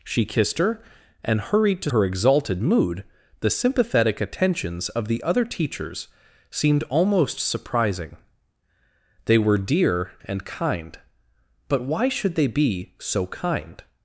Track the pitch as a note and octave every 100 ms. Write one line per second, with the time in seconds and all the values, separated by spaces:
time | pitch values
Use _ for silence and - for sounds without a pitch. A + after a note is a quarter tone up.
0 | - - G#2 - G2+ - F#3+ A3+ - -
1 | _ _ - A2 - G#3+ G#3+ F#3+ D3 A#2+
2 | F#2+ F#2 A2+ C#3+ - F#2 A#2+ A#3 F#2 E2+
3 | - _ _ _ G#2+ - B3 C4 A#3 B2
4 | A2+ G#2 G2+ - F#3 E3+ E2+ F2 - A#2+
5 | G#2+ A#2 D3+ G#3 A#3+ - D3+ - D#2+ -
6 | - _ _ _ _ - D3+ D3 D3+ C#3+
7 | G3 G3 C#3+ - - A#2 - A#2+ A2 F#2
8 | D2+ - _ _ _ _ _ _ _ _
9 | _ _ - A2+ G#2+ G#2 G2 E3 D3+ F2+
10 | F#2 - - G2 - - E3 F2+ D#2+ -
11 | _ _ _ _ _ _ _ C3+ B2+ E3
12 | B3+ - G3 E3 C#3 C#3+ D3 F2+ F2+ _
13 | - G#2 F#2 - F3+ B2+ E2 - - _